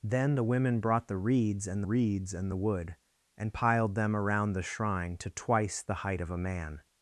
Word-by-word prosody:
Then 130 +6 +2
the 130 -4 +2
women 125 0 +3
brought 115 +1 +1
the 100 - -2
reeds 105 -2 +2
and 100 +2 -3
reeds 100 -3 0
and 95 +3 -4
the 95 - -3
wood, 95 -5 -2 0.4
and 105 +1 -5
piled 115 -3 +3
them 105 0 +1
around 105 0 +1
the 95 -1 -2
Shrine 90 -4 -2
to 95 +2 -8
twice 105 +1 0
the - - -5
height 95 -2 -2
of 85 0 -5
a 90 - -4
man. 85 -4 -5
105 Hz, 205 wpm, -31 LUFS, 95-115 Hz, 0.4 s, women